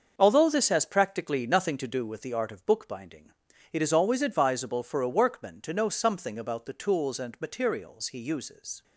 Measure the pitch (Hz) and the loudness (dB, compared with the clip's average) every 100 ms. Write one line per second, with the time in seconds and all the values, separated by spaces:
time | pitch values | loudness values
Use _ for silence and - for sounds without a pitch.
0 | _ - 196 262 320 294 - 170 - 196 | _ 4 6 8 6 4 2 2 2 2
1 | 196 - - 143 117 180 180 135 123 127 | 2 0 -2 -2 2 2 2 -4 -4 -4
2 | 110 110 131 117 110 101 - 220 - 95 | -4 -8 -4 -4 -4 -4 0 0 0 -12
3 | 92 80 78 _ _ _ _ 160 151 160 | -12 -20 -20 _ _ _ _ -2 2 4
4 | 196 254 285 175 135 127 123 123 120 143 | 4 0 0 2 0 0 -4 -6 -4 -2
5 | 127 147 240 - 95 87 - 180 220 - | 0 2 0 -2 -16 -14 -8 -4 -4 0
6 | 226 190 120 107 113 117 - - 202 180 | -2 -2 -6 -6 -6 -6 -8 -6 -2 0
7 | 139 123 123 - 156 - 247 131 85 - | 0 -4 -10 -8 -10 -4 -2 -2 -8 -12
8 | - 127 117 156 - - - - _ | -10 -8 -6 -6 -6 -16 -16 -16 _